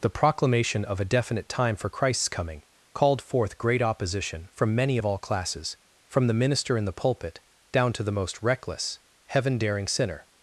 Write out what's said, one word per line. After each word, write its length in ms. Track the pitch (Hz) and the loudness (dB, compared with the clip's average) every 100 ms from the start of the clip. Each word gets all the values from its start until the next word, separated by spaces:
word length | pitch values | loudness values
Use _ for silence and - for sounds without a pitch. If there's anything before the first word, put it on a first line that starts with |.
The 80 | 113 | -2
proclamation 720 | - 151 - 139 120 117 107 | 2 2 4 2 2 2 -2
of 160 | 104 95 | -2 -2
a 60 | |
definite 420 | 95 123 - 110 - | 2 0 0 -4 -4
time 280 | - 123 | -2 0
for 120 | 107 101 | 0 -4
Christ's 400 | - 135 123 - | 0 0 0 -2
coming 360 | - 85 76 _ _ _ | -4 -6 -8 _ _ _
called 260 | - 143 135 | 2 2 2
forth 380 | - 131 104 - | 0 0 0 0
great 240 | 117 123 | 0 2
opposition 680 | 117 110 95 98 - 80 90 | 0 0 -4 -4 -6 -8 -14
from 220 | - 113 | -2 2
many 240 | 110 139 | 2 2
of 100 | 123 | 2
all 120 | 104 98 | 0 -2
classes, 580 | - 101 90 80 78 - _ _ _ | -2 -4 -2 -8 -10 -12 _ _ _
from 200 | 139 123 | 2 4
the 60 | |
minister 440 | 113 131 139 - 117 | 4 2 0 0 0
in 80 | |
the 80 | 101 | -2
pulpit 480 | - 131 120 82 - _ _ _ | 0 -2 -2 -6 -12 _ _ _
down 180 | 131 123 | 2 2
to 100 | 113 | 0
the 80 | 104 | -2
most 280 | 101 92 - | -2 -4 -2
reckless, 580 | 113 127 - 80 - - _ _ - | 0 0 -4 -8 -8 -8 _ _ -2
Heaven 300 | 139 131 123 | 0 2 0
daring 320 | 104 104 98 | 0 0 -2
sinner. 360 | - 113 76 - _ | -2 -2 -4 -14 _